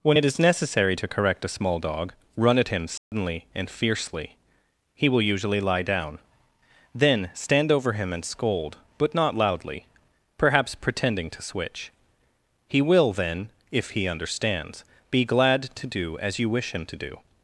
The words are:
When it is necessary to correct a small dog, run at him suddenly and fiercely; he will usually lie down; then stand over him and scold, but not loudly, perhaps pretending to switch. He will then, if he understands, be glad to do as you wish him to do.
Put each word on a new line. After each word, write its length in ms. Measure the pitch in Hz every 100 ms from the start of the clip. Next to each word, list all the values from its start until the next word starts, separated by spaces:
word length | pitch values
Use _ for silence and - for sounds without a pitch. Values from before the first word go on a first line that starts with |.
When 140 | 156
it 100 | 151
is 140 | 143 -
necessary 560 | 165 175 151 - 95
to 160 | 92 98
correct 340 | - 101 90
a 120 | -
small 240 | - 95 85
dog, 340 | 78 76 90 - _ -
run 220 | 117 123
at 100 | 117
him 180 | 95 82
suddenly 600 | - _ 107 87 82 _
and 160 | - 90
fiercely; 680 | - 117 110 - 82 - _ _ _ _ _ _
he 160 | _ 147
will 140 | 127
usually 360 | 104 98 101 101
lie 220 | 98 90
down; 380 | 92 95 78 76 _ _ _ _ _ _ _
then 360 | 120 147 117 90
stand 380 | - - 143 156
over 220 | 147 127
him 200 | 107 95
and 120 | 85
scold, 520 | - - 117 92 76 - _ _
but 160 | 151
not 220 | 170 156 104
loudly, 500 | 107 87 80 71 _ _ _ _ _ -
perhaps 380 | 151 143 123
pretending 560 | - - - 131 98 80
to 100 | -
switch. 520 | - 95 82 - - _ _ _ _ _ _ _ _
He 160 | 139
will 300 | 147 180 135
then, 380 | 95 85 85 110 _ _
if 200 | 131 -
he 180 | 113 92
understands, 720 | 82 82 - 113 90 78 - _ _ _
be 140 | 127
glad 480 | 120 123 131 135 131 -
to 100 | 131
do 320 | 104 85 78
as 220 | 101 95
you 80 | 113
wish 260 | 120 -
him 100 | 90 80
to 100 | 76
do. 240 | 71 50 _ _